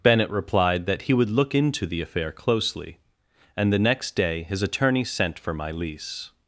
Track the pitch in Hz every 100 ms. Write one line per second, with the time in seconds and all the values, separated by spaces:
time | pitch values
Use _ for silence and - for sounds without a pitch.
0 | 120 113 107 101 - 101 90 90 87 95
1 | - 127 113 113 139 139 147 143 85 85
2 | 80 87 80 - - 113 - 85 80 -
3 | _ _ _ _ _ - 104 101 110 131
4 | - - 87 82 82 98 101 - 135 131
5 | 123 - 90 - - 78 78 82 85 76
6 | - - - _